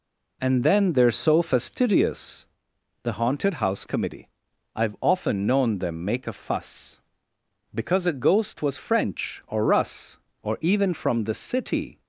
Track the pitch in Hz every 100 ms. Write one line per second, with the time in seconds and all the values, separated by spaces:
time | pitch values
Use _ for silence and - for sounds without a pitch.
0 | _ _ _ _ 131 127 131 202 196 131
1 | 123 - - 156 165 123 - - 247 180
2 | 87 73 - - - _ _ _ _ _
3 | 117 107 117 143 196 156 101 101 - 139
4 | 95 67 - _ _ _ _ - 113 -
5 | 135 180 147 101 101 135 123 101 90 82
6 | 92 127 120 - - 98 - - - -
7 | _ _ _ _ _ _ _ 110 - 185
8 | 175 139 139 202 208 - 147 - - 214
9 | 107 - - - _ 110 117 196 110 -
10 | - - _ _ 107 110 165 202 196 170
11 | 143 117 107 107 - 254 - 127 73 -